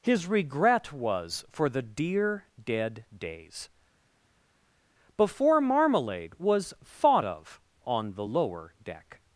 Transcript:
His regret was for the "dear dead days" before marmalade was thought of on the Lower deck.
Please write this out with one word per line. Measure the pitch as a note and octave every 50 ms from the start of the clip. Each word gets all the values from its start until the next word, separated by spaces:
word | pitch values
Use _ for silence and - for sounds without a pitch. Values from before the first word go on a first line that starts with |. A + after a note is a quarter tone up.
| _
His | A#3 B3 G3+ E3
regret | F3 A3 G#3 F3 C#3 C3 C#3+ F#3 A#3 B3 A3+ - -
was | D3 C3+ A#2+ A2 G2 F2+ E2+ E2 E2+ - - -
for | - - D3 C#3
the | A#2 C3+ B2
"dear | A2 G#2+ C#3 D#3 E3+ F#3+ G3+ G#3 G#3 G#3 G3+ - _ _ - A2
dead | - A2+ A2+ A2 A2+ A2+ - A2+ _ G#2+
days" | F#2+ F2 E2 E2 E2 D#2+ D#2+ - - - - _ _ _ _ _ _ _ _ _ _ _ _ _ _ _ _ _ _ _ _ _ _ _ _ _ _ _ _ _
before | - G#3+ G3 - - C4+ D4+ D#4 D#4
marmalade | C#4 B3+ C4 C#4+ D#4+ D#4 B3 F3 B2 G#2+ F#2+ F2+ E2 D#2+ - -
was | F3 G#3 G#3 G3+ F3+ - - _ -
thought | - - - - D4 C4+ F#3+
of | A#2 G2 E2+ D#2 D#2+ - - - _ _ _ _
on | _ B2+ B2 A2 G#2+ G#2 F#2+
the | G2+
Lower | G#2 G#2 A#2 E3+ D#3+ G#2 F2 E2+ D#2+ E2 _ _ -
deck. | - E2 D#2+ _ _ - _ _ _ _